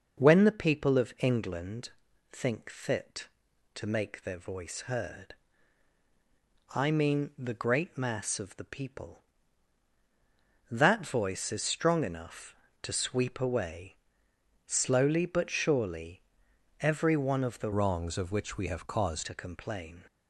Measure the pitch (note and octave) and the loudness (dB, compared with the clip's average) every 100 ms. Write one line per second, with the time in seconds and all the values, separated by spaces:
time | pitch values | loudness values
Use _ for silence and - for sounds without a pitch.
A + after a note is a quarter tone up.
0 | _ - C3 F3 G#3 G#3+ E3 C#3+ C#3+ C3 | _ 6 8 10 8 6 0 2 4 4
1 | A2+ - C3 A#2+ F#2 F2 F2+ A2+ - - | 2 0 0 2 -2 -6 -6 -10 -12 -18
2 | _ _ _ - C3 A2 - - - A#2+ | _ _ _ -4 -4 -4 -10 -10 -2 -2
3 | - - - _ _ _ _ - G#2 A2 | -2 -16 -16 _ _ _ _ -8 -2 -2
4 | G2+ - - F2+ - F#2 E2+ - - B2 | -2 -8 -10 -10 -8 -10 -8 -10 -6 -6
5 | E2+ F#2+ F#2 - _ _ _ _ _ _ | -6 -12 -18 -20 _ _ _ _ _ _
6 | _ _ _ _ _ _ _ A#2+ C#3+ D#3 | _ _ _ _ _ _ _ -2 2 4
7 | D3 C#3+ C#3+ - B2 A2 A#2 C3 F3 - | 4 2 -2 -6 -6 -4 0 0 0 -4
8 | B2+ G#2+ - - G2 - - - C3+ - | -2 -2 -4 -6 -8 -12 -14 -10 -10 -10
9 | - F2 _ _ _ _ _ _ _ _ | -14 -16 _ _ _ _ _ _ _ _
10 | _ _ _ _ _ _ _ A#2 D#3 A3 | _ _ _ _ _ _ _ 4 6 4
11 | D3+ B2 G2 F#2+ - G#2+ - - E3 E3+ | 0 -2 -2 -4 -6 -4 -4 0 2 2
12 | A2+ E2+ E2 - - - _ _ - - | 0 -6 -12 -16 -20 -20 _ _ -6 -4
13 | - B2+ B2 - B2+ B2 F2 E2 F#2 _ | -2 0 -2 -2 0 0 -2 -8 -16 _
14 | _ _ _ _ _ _ - - - B2+ | _ _ _ _ _ _ -4 -2 2 4
15 | C#3+ D#3+ F3 F3 F3 - - C#3 G2+ E2 | 4 4 2 0 -2 0 2 2 2 -4
16 | E2 F#2 _ _ _ _ _ _ D3 D3+ | -10 -14 _ _ _ _ _ _ -2 2
17 | D#3+ D#3 C3+ C3+ B2+ - A2 G2+ G2+ F2 | 2 2 2 0 -2 -4 -2 2 2 0
18 | E2+ G2+ F2+ G#2 - - F2 E2+ - A2+ | -2 -4 -2 -4 -4 -6 -4 -6 -4 -2
19 | F#2 D#2+ - - F#2 E2 - G#2 D#2+ F2 | 0 -2 -8 -10 -12 -10 -8 -8 -8 -16
20 | F2+ _ | -20 _